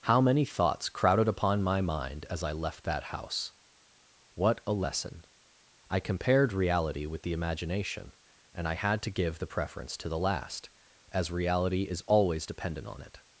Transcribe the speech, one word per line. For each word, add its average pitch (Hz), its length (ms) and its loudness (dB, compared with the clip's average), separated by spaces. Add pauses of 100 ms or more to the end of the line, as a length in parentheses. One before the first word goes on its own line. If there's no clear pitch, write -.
How 120 140 6
many 131 260 4
thoughts - 440 0
crowded 104 380 4
upon 101 340 2
my 95 180 2
mind 76 480 -2
as 82 140 -4
I 78 120 -2
left 78 320 -6
that 76 180 -2
house! - 480 -8 (840)
What 104 320 2
a 101 80 0
lesson! - 520 -4 (680)
I 95 80 2
compared 127 540 2
reality 85 520 2
with 78 160 -6
the 87 120 -2
imagination, 85 800 -4 (380)
and 85 160 -6
I 85 60 -2
had 104 300 -2
to 107 80 -4
give 85 260 -2
the - 80 -6
preference - 520 -6
to - 120 -8
the 80 80 -2
last, 87 540 -4 (400)
as 87 200 -2
reality 90 520 2
is 90 240 -4
always 92 400 4
dependent 76 400 -6
on 53 140 -12
it. - 180 -18 (220)